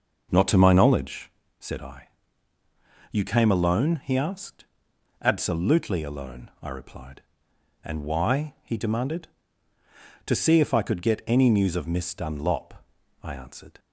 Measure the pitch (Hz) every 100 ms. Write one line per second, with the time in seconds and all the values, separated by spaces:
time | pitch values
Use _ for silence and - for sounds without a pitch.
0 | _ _ _ 90 95 95 92 92 120 101
1 | 65 - - _ _ _ - 80 69 67
2 | - _ _ _ _ _ _ _ _ _
3 | _ 110 92 113 113 92 87 90 151 160
4 | - 131 151 190 - _ _ _ _ _
5 | _ _ 123 101 - 82 95 165 - 90
6 | 76 73 67 62 60 _ 71 67 - 67
7 | 65 65 _ _ _ _ _ _ - 78
8 | 73 80 92 139 151 _ _ 113 107 113
9 | 131 170 - _ _ _ _ _ _ -
10 | - - - 117 - 165 147 120 - 92
11 | 117 107 - 123 131 104 98 85 78 87
12 | - - 80 73 78 71 - - _ _
13 | _ _ 82 69 64 - 78 - _